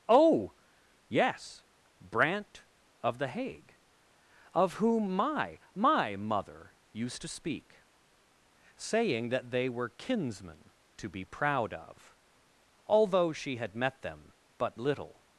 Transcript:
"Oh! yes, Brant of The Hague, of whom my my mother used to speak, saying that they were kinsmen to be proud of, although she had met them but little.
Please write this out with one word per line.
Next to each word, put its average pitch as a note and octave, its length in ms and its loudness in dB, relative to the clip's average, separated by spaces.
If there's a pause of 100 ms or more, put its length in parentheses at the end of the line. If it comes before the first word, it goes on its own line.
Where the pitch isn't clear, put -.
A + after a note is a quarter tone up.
"Oh! A3+ 460 6 (540)
yes, - 560 -2 (360)
Brant C#3+ 640 -2 (380)
of A#2+ 160 -2
The C#3 80 -2
Hague, G#3 500 -10 (720)
of F3 240 2
whom G#3+ 400 2
my G3 440 -2 (160)
my G3 400 2
mother F#2+ 600 -4 (160)
used A#2+ 300 -6
to - 80 -12
speak, - 560 -10 (920)
saying D#3 500 0
that A#2+ 240 -4
they B2+ 160 0
were A#2+ 220 -4
kinsmen G#2+ 840 -6 (240)
to - 140 -10
be F#2 160 -8
proud C3+ 480 -2
of, - 420 -16 (720)
although F#3 460 4
she C3+ 240 -6
had G#2+ 180 -6
met B2+ 260 -2
them D2+ 300 -12 (260)
but A2+ 200 -2
little. A2+ 480 -4 (140)